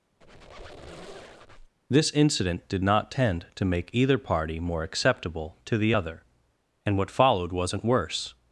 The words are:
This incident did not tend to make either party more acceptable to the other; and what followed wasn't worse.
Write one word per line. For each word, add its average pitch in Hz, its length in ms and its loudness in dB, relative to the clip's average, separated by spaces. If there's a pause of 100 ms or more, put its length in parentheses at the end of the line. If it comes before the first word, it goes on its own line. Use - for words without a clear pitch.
(1900)
This 151 220 4
incident 123 560 2
did 95 160 -2
not 101 300 4
tend 101 340 0 (100)
to 104 100 0
make 87 280 0
either 131 240 4
party 80 420 -2
more 85 240 -4
acceptable 80 840 -2
to 120 120 -2
the 107 160 2
other; 85 320 -2 (640)
and 101 120 2
what 95 140 -2
followed 101 400 2
wasn't 90 320 -2
worse. 110 520 -2 (160)